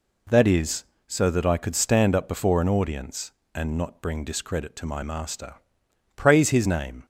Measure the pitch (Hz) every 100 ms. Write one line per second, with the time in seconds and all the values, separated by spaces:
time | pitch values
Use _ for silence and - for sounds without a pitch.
0 | _ _ - 117 107 90 78 - _ _
1 | _ - 92 85 90 87 - 85 - 113
2 | 104 92 - 95 101 87 90 101 85 71
3 | 65 - - _ _ 80 80 78 87 _
4 | 87 78 76 78 - 87 73 - 80 73
5 | 73 80 80 - - - _ _ _ _
6 | _ - 143 151 135 127 104 82 67 62